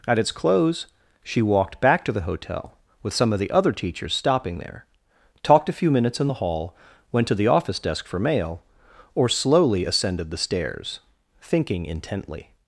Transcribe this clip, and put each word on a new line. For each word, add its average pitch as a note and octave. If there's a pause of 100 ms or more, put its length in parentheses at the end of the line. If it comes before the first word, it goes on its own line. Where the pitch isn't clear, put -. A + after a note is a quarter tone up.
At A#2+
its G#2+
close E3 (360)
she -
walked G2+
back C#3+
to -
the G2+
hotel E2+ (260)
with G#2
some A2+
of G2+
the G2+
other F#3+
teachers -
stopping B2+
there, - (580)
talked D3+
a E3+
few E3
minutes A#2+
in C#3+
the C#3
hall, E2+ (360)
went A#2+
to A2+
the G#2
office D3
desk -
for F2
mail, F#2+ (540)
or B2
slowly C3
ascended E2+
the E2
stairs, C#2 (420)
thinking G#2
intently. E2 (160)